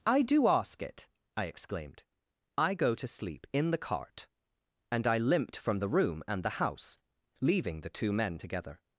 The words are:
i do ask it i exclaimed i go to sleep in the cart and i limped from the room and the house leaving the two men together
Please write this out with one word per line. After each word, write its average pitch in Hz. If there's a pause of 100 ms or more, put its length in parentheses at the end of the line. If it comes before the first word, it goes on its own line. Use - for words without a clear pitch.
i 262
do 269
ask 135
it - (300)
i 104
exclaimed 80 (540)
i 165
go 131
to 120
sleep -
in 160
the 160
cart - (640)
and 117
i 113
limped 127
from 104
the 98
room 107
and 95
the 107
house - (420)
leaving 123
the 80
two -
men 101
together 85 (180)